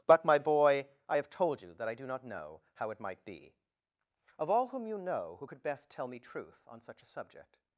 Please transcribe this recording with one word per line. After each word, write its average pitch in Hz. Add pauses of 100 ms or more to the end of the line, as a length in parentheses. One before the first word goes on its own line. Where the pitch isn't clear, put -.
But, 165
my 151
boy, 147 (200)
I 151
have 143
told 156
you 87
that 110
I 113
do 131
not 127
know 80 (120)
how 110
it 107
might 95
be. 71 (840)
Of 156
all 240
whom 247
you 220
know, 117
who 139
could 135
best 143
tell 135
me 123
truth -
on 117
such -
a -
subject? - (180)